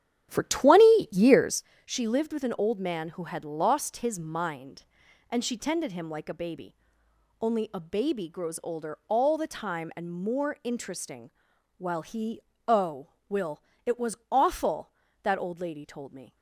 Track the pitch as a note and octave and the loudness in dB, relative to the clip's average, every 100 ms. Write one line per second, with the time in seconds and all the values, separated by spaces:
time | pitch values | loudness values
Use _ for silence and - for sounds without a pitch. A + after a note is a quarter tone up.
0 | _ _ _ - - - C4 F4+ A4+ A4+ | _ _ _ -4 -2 4 8 10 10 8
1 | - F#3 A#3+ G3+ D#2+ - _ _ - - | 4 4 8 8 6 -4 _ _ -10 -6
2 | A3 B3+ D#4 D4+ B3+ - G#3 G#3 F#3 E3 | 0 0 -2 -4 -6 -2 -2 0 -4 -4
3 | E3 D#3+ D#3 E3 D3 D3+ F#3+ C#4+ - - | -6 -10 -10 -10 -8 -2 0 0 -4 -6
4 | A#3+ F#3+ D#3 D#3+ E3+ C#3 C3+ - _ _ | -6 -6 -6 -4 -4 -6 -16 -20 _ _
5 | _ _ _ A#3+ - A3+ C#4 E4+ D4 F3 | _ _ _ -4 -4 -6 -2 -2 -2 -6
6 | E3 D#3 D#3 D#3+ E3+ D#3+ G#2 _ _ _ | -8 -8 -10 -8 -8 -8 -14 _ _ _
7 | _ _ _ _ A3+ A3+ G#3+ F#3+ D#3+ G3+ | _ _ _ _ -2 -2 -4 -8 -6 -2
8 | C#4+ B3+ E3 F3+ E3 E3 - E3 D#3 - | -2 -4 -8 -8 -8 -8 -8 -8 -8 -12
9 | _ A3 C#4 D#4 D#4 - G#3 E3+ E3 - | _ 0 2 0 -4 -6 -6 -6 -6 -10
10 | F3 F3 G3 B3+ D4 - A#3+ A#3+ - F3+ | -10 -6 -4 -2 -2 -4 -6 -6 -8 -10
11 | - C3 A#2 _ _ _ _ _ F3+ E3+ | -12 -14 -18 _ _ _ _ _ -6 -6
12 | D#3 A3+ A3 A3+ _ _ - A3 F3+ C#3 | -6 -6 -6 -8 _ _ 2 4 2 -6
13 | - _ _ G3+ E3+ D3 _ _ - A#3+ | -16 _ _ -4 -2 -6 _ _ -4 -2
14 | A#3 F#3+ _ B3+ E4+ - A3+ D#3 - _ | -4 -6 _ 2 2 2 -2 -2 -10 _
15 | _ _ G#3+ G3 F3+ E3+ F3 D3 D3 - | _ _ -2 -2 -4 -6 -8 -8 -14 -14
16 | C#3 C3+ A#2 _ | -14 -16 -20 _